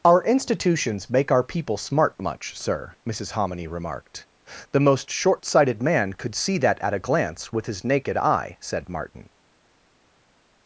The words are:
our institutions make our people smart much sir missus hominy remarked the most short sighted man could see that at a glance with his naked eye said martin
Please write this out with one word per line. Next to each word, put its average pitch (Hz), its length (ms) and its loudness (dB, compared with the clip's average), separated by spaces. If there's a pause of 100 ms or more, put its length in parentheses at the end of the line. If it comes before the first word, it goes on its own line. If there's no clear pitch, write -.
our 175 200 8
institutions 170 880 0
make 135 200 2
our 127 120 6
people 123 340 -4
smart - 420 0
much - 380 -6
sir - 380 -4 (100)
missus 107 320 -6
hominy 90 300 -2
remarked 82 580 -10 (460)
the 143 80 2
most 139 320 4
short - 340 0
sighted 127 380 2
man 123 300 0
could 110 200 -8
see - 240 -2
that 120 220 2
at 101 160 -2
a 98 40 -4
glance 123 540 -2
with 113 140 -4
his 101 160 -8
naked 117 340 0
eye 127 440 0
said 85 280 -6
martin 78 400 -8 (1400)